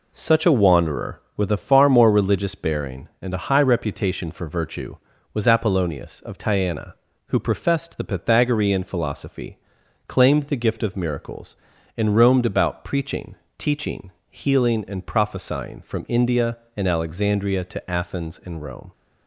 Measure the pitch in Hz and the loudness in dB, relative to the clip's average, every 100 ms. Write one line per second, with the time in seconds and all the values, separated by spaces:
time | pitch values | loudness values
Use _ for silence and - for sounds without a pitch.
0 | _ - - 160 175 127 98 87 82 67 | _ -14 0 2 4 6 6 6 2 -2
1 | 50 - _ - 101 104 - 135 143 127 | -6 -10 _ -4 -2 -2 4 4 6 6
2 | 113 104 98 98 98 - 82 76 69 65 | 6 4 2 0 0 -4 -2 -2 -4 -10
3 | 78 _ 92 90 - 139 135 120 110 - | -16 _ -8 -6 0 2 2 2 -2 -2
4 | 98 - 82 - 80 85 78 - 60 - | -4 -2 -8 -8 -6 -4 -4 -6 -10 -12
5 | _ _ _ 107 104 113 110 95 90 71 | _ _ _ -2 2 2 2 0 0 -4
6 | - - - 98 - 101 92 73 - - | -10 -14 -14 -8 -2 0 0 -4 -8 -18
7 | _ _ _ 127 - 107 - 165 - - | _ _ _ -2 -2 -2 0 -2 -4 -10
8 | 101 92 - 117 123 110 101 98 90 90 | -6 -4 2 2 4 2 2 0 -2 -4
9 | 76 71 - - 62 - _ _ _ _ | -4 -4 -12 -12 -12 -14 _ _ _ _
10 | - - 127 147 143 127 113 - 104 95 | -6 2 4 2 0 -2 -2 -2 -4 -2
11 | 82 73 - 50 - - _ _ _ - | -4 -4 -8 -12 -14 -20 _ _ _ -4
12 | 107 104 120 131 117 95 82 - - 139 | 0 6 6 6 2 2 0 -2 -6 -4
13 | 139 82 - - _ - - 147 - 60 | -4 -6 -8 -18 _ -6 -2 -2 -4 -6
14 | 92 _ _ - 139 135 120 113 104 95 | -12 _ _ -6 0 2 2 0 -2 -8
15 | - 113 107 95 - 69 53 57 - 90 | -2 -2 -2 -4 -6 -6 -6 -12 -8 -8
16 | - 120 123 120 117 117 _ - 95 85 | -2 0 2 2 0 -4 _ -4 0 0
17 | 82 87 104 104 98 95 90 - - 87 | -2 -2 0 0 0 -2 -4 -10 -4 -4
18 | 87 90 82 - 90 82 73 52 92 _ | -2 -6 -6 -8 -10 -8 -8 -10 -14 _
19 | _ _ | _ _